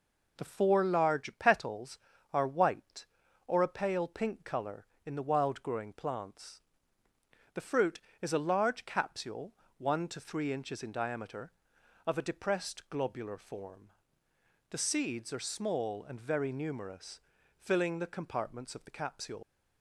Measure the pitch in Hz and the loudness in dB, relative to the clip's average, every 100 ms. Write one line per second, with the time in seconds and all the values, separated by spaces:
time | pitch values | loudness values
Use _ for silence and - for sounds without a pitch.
0 | _ _ _ - - - 196 196 190 170 | _ _ _ -12 -10 2 6 8 6 6
1 | 160 151 131 - 240 - 120 107 127 - | 6 4 -2 4 6 6 2 -8 -10 -14
2 | _ _ _ 147 135 147 175 107 _ - | _ _ _ 0 2 6 4 4 _ -20
3 | - _ _ _ - 175 180 - 196 185 | -20 _ _ _ 0 2 2 2 0 0
4 | 170 - 220 - - 131 104 104 - _ | -2 -2 -4 -4 -4 -4 -4 -10 -16 _
5 | - 143 135 151 139 131 - 117 104 - | -8 -6 2 4 4 0 -4 -4 -4 -6
6 | 151 123 98 - - - _ _ _ _ | -4 -4 -8 -14 -20 -20 _ _ _ _
7 | _ _ _ _ _ - - 254 180 - | _ _ _ _ _ -12 0 2 2 0
8 | _ _ 165 156 156 185 220 240 - 185 | _ _ 0 0 2 2 2 0 -4 -2
9 | - - 123 110 175 _ _ _ 131 156 | -2 -6 -8 -8 -10 _ _ _ 0 0
10 | 170 151 - 156 147 135 135 123 113 120 | 0 -8 -6 -2 -2 -2 -6 -8 -6 -4
11 | 117 120 104 104 135 _ _ _ _ _ | -2 -4 -8 -10 -12 _ _ _ _ _
12 | - 160 165 170 202 190 - - _ 147 | -2 -2 -4 -4 0 0 -2 -12 _ -2
13 | 131 110 107 98 - 104 98 95 104 _ | -2 -2 -8 -8 -8 -10 -10 -14 -20 _
14 | _ _ _ _ _ _ _ - - 302 | _ _ _ _ _ _ _ -4 0 0
15 | 208 117 113 135 - - 214 156 113 104 | 0 -4 -6 -6 -6 -4 0 0 -2 -4
16 | - 123 117 151 139 131 156 131 98 92 | -8 -10 0 0 2 -2 -4 -4 -8 -10
17 | - - _ _ _ _ - 185 175 170 | -14 -16 _ _ _ _ 0 2 2 0
18 | 175 - 165 127 110 120 127 - - - | -4 -6 -4 -4 -4 -8 -10 -12 -14 -8
19 | 143 - - 104 - _ _ _ | -8 -6 -10 -10 -12 _ _ _